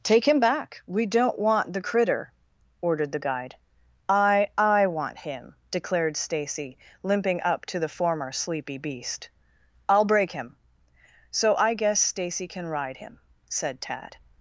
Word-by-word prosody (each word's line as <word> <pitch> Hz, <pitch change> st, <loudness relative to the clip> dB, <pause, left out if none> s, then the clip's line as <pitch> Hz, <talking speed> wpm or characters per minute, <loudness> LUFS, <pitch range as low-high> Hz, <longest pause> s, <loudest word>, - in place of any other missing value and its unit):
"Take 225 Hz, +4 st, +5 dB
him 295 Hz, 0 st, +7 dB
back. 255 Hz, +5 st, +1 dB
We 215 Hz, +6 st, 0 dB
don't 230 Hz, +4 st, +2 dB
want 215 Hz, -4 st, +2 dB
the 195 Hz, -, -3 dB
critter," 235 Hz, +5 st, +1 dB, 0.5 s
ordered 155 Hz, -4 st, 0 dB
the 150 Hz, -, -3 dB
guide. 130 Hz, -3 st, -4 dB, 0.5 s
"I 200 Hz, +1 st, +5 dB
I 210 Hz, -1 st, +5 dB
want 160 Hz, -4 st, -5 dB
him," 140 Hz, -6 st, -10 dB, 0.2 s
declared 165 Hz, -4 st, -1 dB
Stacy, 145 Hz, -3 st, -4 dB, 0.2 s
limping 195 Hz, -2 st, +1 dB
up 175 Hz, -1 st, -1 dB
to 180 Hz, -, -4 dB
the 160 Hz, -, -1 dB
former 155 Hz, -4 st, -2 dB
sleepy 145 Hz, -1 st, -4 dB
beast. 135 Hz, -4 st, -7 dB, 0.6 s
"I'll 200 Hz, +2 st, +6 dB
break 205 Hz, -4 st, +3 dB
him 120 Hz, -, -9 dB, 0.7 s
so 220 Hz, -2 st, +3 dB
I 225 Hz, +1 st, +3 dB
guess 210 Hz, -1 st, +3 dB
Stacy 180 Hz, -1 st, 0 dB
can 175 Hz, 0 st, -9 dB
ride 140 Hz, -5 st, -5 dB
him," -, -, -16 dB, 0.3 s
said -, -, -3 dB
Tad. -, -, -9 dB
180 Hz, 150 wpm, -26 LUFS, 150-210 Hz, 0.7 s, him